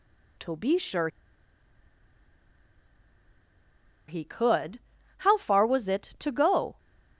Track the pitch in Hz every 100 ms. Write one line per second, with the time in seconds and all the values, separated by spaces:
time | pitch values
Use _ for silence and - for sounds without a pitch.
0 | _ _ _ _ - 160 226 349 - 180
1 | 160 _ _ _ _ _ _ _ _ _
2 | _ _ _ _ _ _ _ _ _ _
3 | _ _ _ _ _ _ _ _ _ _
4 | - 165 147 - 233 165 160 220 _ _
5 | _ _ 381 427 - 196 226 262 190 190
6 | - - 294 240 311 349 131 - _ _
7 | _